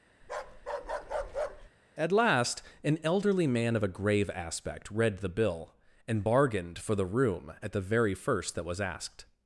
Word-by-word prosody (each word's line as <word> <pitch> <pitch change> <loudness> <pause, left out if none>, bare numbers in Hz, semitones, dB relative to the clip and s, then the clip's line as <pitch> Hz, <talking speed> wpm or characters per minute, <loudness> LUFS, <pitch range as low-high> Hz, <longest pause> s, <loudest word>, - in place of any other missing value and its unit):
At 160 +4 0
last, 120 - +5 0.2
an 155 +1 +2
elderly 185 +1 +3
man 115 -2 +2
of 105 - 0
a 100 - +2
grave 100 +2 +1
aspect 85 0 -7
read 110 -2 +1
the 95 -2 -4
bill, 85 -5 -1 0.3
and 110 -2 -1
bargained 110 -8 +3
for 110 - -1
the 95 -1 +1
room 125 +9 0
at - - -7
the 105 - -1
very 105 0 +2
first - - -2
that 85 - -5
was 90 +2 -5
asked. 90 -5 -5
110 Hz, 150 wpm, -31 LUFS, 95-125 Hz, 0.3 s, last